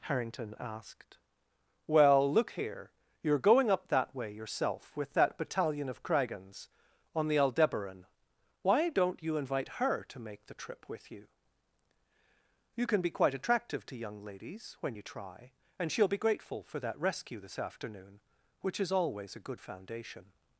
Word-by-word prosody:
Harrington 115 Hz, -5 st, -4 dB
asked. 110 Hz, -4 st, -11 dB, 0.7 s
"Well, 140 Hz, -3 st, +7 dB
look 225 Hz, +10 st, +3 dB
here; 445 Hz, +4 st, -6 dB, 0.3 s
you're 150 Hz, -3 st, +3 dB
going 230 Hz, -, +7 dB
up 185 Hz, -1 st, +1 dB
that 130 Hz, 0 st, +1 dB
way, 120 Hz, -5 st, -5 dB
yourself, 110 Hz, +1 st, -4 dB
with -, -, -4 dB
that -, -, +4 dB
battalion 145 Hz, -3 st, -1 dB
of 125 Hz, -, -9 dB
Kragans, 100 Hz, -8 st, -2 dB, 0.5 s
on 155 Hz, -1 st, +1 dB
the 150 Hz, -1 st, +3 dB
Aldebaran. 110 Hz, -, +2 dB, 0.6 s
Why 255 Hz, -, +4 dB
don't 180 Hz, -, +1 dB
you 160 Hz, -1 st, -1 dB
invite 135 Hz, -2 st, -3 dB
her 265 Hz, +2 st, +1 dB
to 135 Hz, -, -14 dB
make 110 Hz, -3 st, -12 dB
the -, -, -14 dB
trip -, -, -12 dB
with -, -, -11 dB
you? -, -, -14 dB, 1.5 s
You 240 Hz, +1 st, -1 dB
can 210 Hz, -5 st, +3 dB
be 175 Hz, -1 st, -1 dB
quite 135 Hz, -, +3 dB
attractive 240 Hz, -, 0 dB
to 130 Hz, -, -10 dB
young 105 Hz, -3 st, -9 dB
ladies, 105 Hz, -, -12 dB
when 125 Hz, -, -4 dB
you 105 Hz, -2 st, -13 dB
try, 100 Hz, +8 st, -13 dB, 0.3 s
and 165 Hz, -3 st, -2 dB
she'll 210 Hz, -4 st, +4 dB
be 200 Hz, -, 0 dB
grateful 220 Hz, +1 st, -1 dB
for 150 Hz, -, -7 dB
that 115 Hz, -2 st, -6 dB
rescue 160 Hz, -, -3 dB
this 95 Hz, -, -13 dB
afternoon, 100 Hz, 0 st, -9 dB, 0.4 s
which 190 Hz, +1 st, -3 dB
is 190 Hz, -2 st, -1 dB
always 105 Hz, -, -1 dB
a -, -, -15 dB
good -, -, -8 dB
foundation. 110 Hz, +5 st, -11 dB
140 Hz, 165 wpm, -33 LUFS, -, 1.5 s, Well